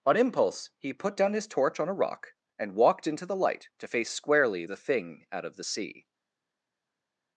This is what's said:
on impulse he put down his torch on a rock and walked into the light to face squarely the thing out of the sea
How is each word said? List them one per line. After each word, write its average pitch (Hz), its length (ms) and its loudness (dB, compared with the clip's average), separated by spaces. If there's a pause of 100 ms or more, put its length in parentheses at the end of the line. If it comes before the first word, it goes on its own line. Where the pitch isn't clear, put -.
on 147 140 4
impulse 185 600 0
he 135 140 -8
put 202 220 -4
down 196 180 2
his 214 120 -4
torch - 340 0
on 156 80 -2
a 190 60 -4
rock - 400 -4 (240)
and 104 180 -8
walked 127 300 6
into 156 200 -4
the 196 100 -6
light - 420 -2
to 110 100 -12
face 117 260 -4
squarely 123 540 2
the 87 140 -8
thing 90 560 -4
out 85 140 -6
of 76 100 -12
the 92 80 -12
sea 78 440 -8 (1300)